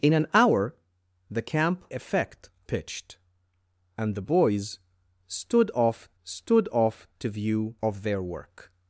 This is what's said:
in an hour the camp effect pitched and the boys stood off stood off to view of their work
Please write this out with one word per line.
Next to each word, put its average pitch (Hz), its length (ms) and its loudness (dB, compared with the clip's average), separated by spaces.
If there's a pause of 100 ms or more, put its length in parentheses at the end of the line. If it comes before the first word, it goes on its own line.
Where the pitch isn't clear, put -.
in 151 120 4
an 156 200 2
hour 151 420 4 (540)
the 110 120 -2
camp 165 540 -2
effect - 560 -4 (120)
pitched - 560 -10 (800)
and 107 160 -2
the 98 80 -6
boys 104 580 0 (480)
stood - 480 0
off 117 340 0 (140)
stood - 500 0
off 113 340 0 (120)
to 123 100 -6
view 110 540 -2
of 101 200 -4
their 101 200 -2
work 87 500 -12 (180)